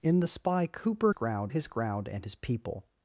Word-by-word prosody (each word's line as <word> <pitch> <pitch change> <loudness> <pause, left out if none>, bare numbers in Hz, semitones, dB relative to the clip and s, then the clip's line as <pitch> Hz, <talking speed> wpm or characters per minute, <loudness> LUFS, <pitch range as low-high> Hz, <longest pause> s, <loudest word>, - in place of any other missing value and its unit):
In 165 +2 +6
"The 170 - +3
Spy," 180 0 +3
Cooper 220 +4 +2
ground 110 - -2
his 155 +3 0
ground 105 -3 -3
and 100 0 -7
his 100 -1 -3
people. 110 -3 -5
120 Hz, 195 wpm, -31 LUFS, -, -, In